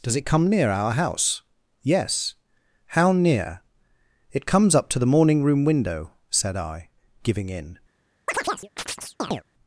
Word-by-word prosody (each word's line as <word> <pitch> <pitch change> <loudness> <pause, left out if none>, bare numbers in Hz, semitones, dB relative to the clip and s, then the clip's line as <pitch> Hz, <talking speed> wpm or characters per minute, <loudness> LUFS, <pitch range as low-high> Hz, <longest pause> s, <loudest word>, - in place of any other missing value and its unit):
"Does 120 -3 -1
it 140 - -4
come 160 +3 +3
near 195 - +3
our 105 +4 -1
house?" - - +1 0.4
"Yes." - - 0 0.6
"How 170 +3 +5
near?" 125 - +1 0.7
"It - - -5
comes 195 0 +5
up 145 - +3
to 135 - +1
the 125 +1 +2
morning 155 -1 +5
room 140 0 +3
window," 90 - -1 0.2
said 95 - +1
I, 85 -2 -9 0.3
giving 105 -4 -3
in. 90 -2 -12
130 Hz, 130 wpm, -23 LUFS, 95-155 Hz, 0.7 s, How